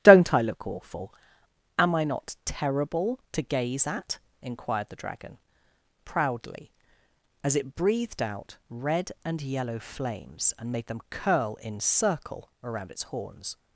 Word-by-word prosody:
"Don't 190 -4 +14
I - - +7
look 110 -2 -3
awful? - - -8 0.6
Am 175 -1 +6
I 160 -1 +3
not 145 -3 -3
terrible 160 - 0
to 155 - 0
gaze 130 -1 +1
at?" - - -3 0.2
inquired 110 -4 -4
the - - -13
Dragon, - - -10 0.7
proudly, 125 -6 -2 0.7
as 140 +1 +3
it 135 -2 -1
breathed 215 - +1
out 105 -4 -5
red 150 +10 -1
and 165 -2 -3
yellow 130 -4 -3
flames 110 - -1
and 115 +1 -7
made 115 -1 -4
them 115 0 -7
curl 130 - +1
in 105 -2 -8
circle 180 - +2
around 110 -6 -6
its - - -5
horns. - - -7
135 Hz, 140 wpm, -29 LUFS, 115-165 Hz, 0.7 s, Don't